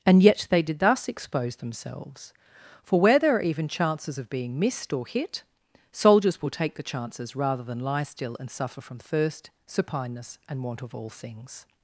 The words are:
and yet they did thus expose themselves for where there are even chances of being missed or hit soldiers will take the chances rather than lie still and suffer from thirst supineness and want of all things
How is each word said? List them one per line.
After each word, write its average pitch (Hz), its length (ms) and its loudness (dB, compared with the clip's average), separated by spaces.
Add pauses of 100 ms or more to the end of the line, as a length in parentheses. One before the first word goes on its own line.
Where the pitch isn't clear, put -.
and 185 180 10
yet 202 260 6
they 175 120 4
did 156 180 -4
thus 226 280 2
expose 123 500 -6
themselves 123 760 -12 (500)
for 185 160 2
where 220 200 6
there 294 160 4
are 202 60 0
even 156 260 -2
chances 156 500 -4
of 127 120 -10
being 127 300 -6
missed 226 340 -4
or 127 120 -4
hit - 400 -6 (480)
soldiers 208 500 6
will 143 80 -4
take - 260 -4
the 151 60 -10
chances 120 540 -8
rather 135 280 -2
than 120 160 -8
lie 139 240 -2
still 120 360 -8
and 131 100 -10
suffer - 300 -6
from 120 180 -16
thirst 156 520 -4 (160)
supineness 123 720 -6 (100)
and 131 160 -6
want 120 180 -8
of 120 120 -12
all 113 160 -10
things 117 560 -16 (180)